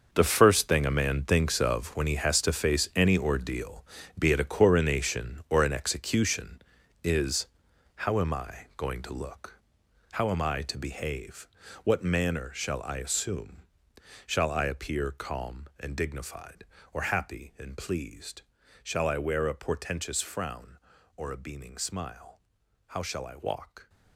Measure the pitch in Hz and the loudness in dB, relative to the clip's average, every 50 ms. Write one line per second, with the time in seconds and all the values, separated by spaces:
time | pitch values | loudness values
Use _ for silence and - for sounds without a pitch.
0 | _ - _ - - - - - 113 107 101 - - - 82 76 73 67 69 73 | _ 0 _ 4 4 4 8 10 10 10 10 6 4 4 2 2 4 2 2 2
1 | 69 67 67 69 69 - 87 82 80 78 - - 64 62 60 58 64 - - - | 2 2 0 -2 2 4 4 4 4 2 0 0 2 2 0 -2 -4 -6 -4 -2
2 | 73 76 73 67 - 76 76 - - - 78 - - 78 73 71 - - _ 90 | 0 0 0 0 0 2 2 2 2 2 0 2 2 2 2 2 0 0 _ 4
3 | 92 95 95 87 - 76 71 65 62 62 64 62 - - - - - - - - | 6 6 6 4 4 2 0 0 -2 -4 -4 -6 -6 -8 -12 -18 -18 -18 -18 -18
4 | - - _ - 80 78 73 69 71 - - - 107 98 90 85 80 76 71 67 | -18 -16 _ 2 4 4 4 4 2 -2 6 8 8 8 10 6 6 4 2 0
5 | 65 - - 62 62 62 67 73 - _ 78 80 76 71 67 - - - - 69 | 0 -2 -4 -4 -6 -8 -10 -12 -4 _ 4 4 6 4 2 -2 -2 -4 -4 -4
6 | - - - 113 113 - - - 58 60 - - - _ _ _ _ _ _ _ | -2 0 2 2 2 2 0 -4 -6 -12 -16 -20 -20 _ _ _ _ _ _ _
7 | - 85 82 78 69 67 65 - - _ _ _ _ _ _ _ _ _ _ - | 0 2 2 2 2 0 -2 -4 -4 _ _ _ _ _ _ _ _ _ _ -4
8 | - 104 110 107 90 78 73 67 62 - - - - - _ - - 67 65 62 | -2 0 2 2 2 0 0 -4 -6 -10 -14 -16 -18 -18 _ -6 -4 -4 -4 -6
9 | 64 - 65 65 71 65 - - - - - _ _ _ _ _ _ _ _ _ | -8 -10 -8 -8 -8 -10 -10 -16 -18 -20 -20 _ _ _ _ _ _ _ _ _
10 | _ _ - - 113 107 95 85 78 78 71 67 67 - - 71 67 69 69 - | _ _ -2 0 0 2 2 2 2 0 0 -2 -4 -6 -6 -6 -6 -6 -6 -4
11 | - 78 71 64 - - - - - _ _ _ - - - - - 107 110 - | -4 -4 -4 -6 -8 -12 -16 -18 -20 _ _ _ -20 -18 -18 -2 2 2 2 4
12 | 95 90 87 87 87 87 82 78 64 65 - - - - 69 62 - - 71 65 | 4 2 2 4 2 2 0 -2 -6 -8 -8 -8 -4 -4 -4 -4 -4 -6 -6 -6
13 | 65 - - - - 113 101 62 52 - 60 - - _ _ _ _ _ _ - | -4 -4 -4 -4 -2 -2 -4 -6 -6 -12 -18 -20 -20 _ _ _ _ _ _ -20
14 | _ - - - - - - - 82 76 73 76 73 69 67 - - - 73 71 | _ -20 -20 -20 -10 -4 0 0 0 2 2 0 0 -2 -2 -6 -6 -4 -2 -2
15 | 71 69 67 _ - - 71 65 62 62 60 64 71 - _ - - 71 71 69 | -2 -2 -6 _ -8 -6 -6 -6 -6 -8 -10 -14 -16 -18 _ -12 -10 -8 -4 -4
16 | 85 76 71 69 65 - - - - - - _ - _ - - - - - 76 | -4 -4 -4 -10 -10 -10 -14 -14 -16 -18 -20 _ -20 _ -20 -20 -20 -10 -6 -6
17 | - - - 90 - - 69 65 69 71 _ - 71 67 65 67 - - 92 82 | -2 0 -2 -2 -2 -6 -14 -14 -14 -18 _ -14 -14 -12 -12 -12 -4 -4 -4 -4
18 | 73 50 53 50 - - - - _ _ _ _ _ _ - - _ - - 80 | -4 -8 -14 -14 -14 -14 -14 -16 _ _ _ _ _ _ -20 -16 _ -4 -2 0
19 | 82 78 73 71 73 80 78 78 78 78 73 - - - 82 - - - 90 85 | 0 0 0 0 0 0 0 2 0 0 -2 -4 -2 -4 -4 -2 -2 -6 -6 -6
20 | - - 80 - - - - 104 92 73 60 60 62 64 65 - _ _ - _ | -4 -4 -4 -4 -4 -4 -6 -6 -6 -6 -8 -10 -14 -20 -20 -20 _ _ -20 _
21 | _ _ _ - 78 69 67 65 69 76 71 71 64 60 62 - - - 95 92 | _ _ _ -10 -8 -8 -8 -8 -10 -12 -12 -12 -14 -14 -10 -8 -8 -6 -6 -6
22 | 85 62 58 - - - - _ _ _ _ _ _ _ _ _ _ _ - 92 | -8 -8 -12 -16 -20 -20 -20 _ _ _ _ _ _ _ _ _ _ _ -8 -6
23 | 87 - - 73 65 62 64 - - - 52 - - - _ - - _ _ _ | -6 -4 -6 -6 -8 -8 -12 -6 -4 -4 -4 -4 -8 -18 _ -20 -20 _ _ _
24 | _ _ _ | _ _ _